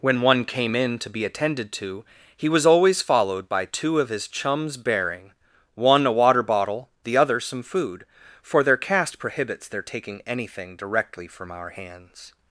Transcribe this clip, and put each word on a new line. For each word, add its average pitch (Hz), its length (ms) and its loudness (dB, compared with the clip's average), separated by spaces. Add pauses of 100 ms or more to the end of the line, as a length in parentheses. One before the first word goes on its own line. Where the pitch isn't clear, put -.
When 127 200 2
one 127 240 6
came 117 300 -4
in 123 240 -2
to 110 120 -10
be 107 140 -4
attended 127 480 -4
to, 98 300 -10 (320)
he 151 140 -2
was 156 160 2
always 180 380 6
followed 98 440 0
by 95 180 -2
two 156 340 -4
of 131 100 -2
his 107 180 -6
chums 143 480 -6
bearing, 98 580 -4 (420)
one 135 320 6
a 123 40 2
water 120 300 6
bottle, 104 480 -2 (140)
the 117 140 -2
other 135 220 2
some 127 220 -10
food, 120 440 -6 (360)
for 147 220 2
their 135 140 4
caste - 420 -2
prohibits 117 480 -6
their 101 160 -8
taking 101 420 -12
anything 104 500 -10
directly 98 520 -4
from 90 240 -14
our 87 180 -10
hands. 90 640 -18 (160)